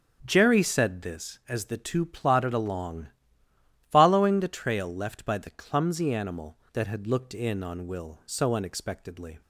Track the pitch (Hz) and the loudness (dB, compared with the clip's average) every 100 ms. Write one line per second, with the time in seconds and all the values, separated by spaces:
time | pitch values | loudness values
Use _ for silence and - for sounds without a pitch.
0 | _ _ 131 185 226 226 175 - 110 90 | _ _ 2 6 8 6 4 2 2 0
1 | 90 82 - - - 120 101 117 - 170 | -10 -10 -14 -16 -8 -8 -6 -8 -2 -2
2 | 165 - 143 127 127 117 107 92 90 82 | -2 -2 2 2 2 -2 -2 -4 -6 -8
3 | 78 _ _ _ _ _ _ _ _ 151 | -12 _ _ _ _ _ _ _ _ 6
4 | 170 196 202 196 185 - - 107 90 87 | 8 6 4 2 -2 -4 -2 -2 -2 -6
5 | 104 - - 104 - - - 143 170 165 | -8 -6 -4 -4 -6 -18 -2 0 0 0
6 | 160 113 98 87 78 - _ - 98 107 | -2 -2 -4 -6 -12 -18 _ -6 -4 -6
7 | 101 127 127 101 117 101 90 87 90 92 | -2 -2 -2 -6 -4 -2 -6 -8 -8 -8
8 | 80 78 - - 131 113 92 - - 90 | -10 -16 -12 -2 0 0 -2 -8 -8 -10
9 | - 87 85 80 | -12 -12 -14 -14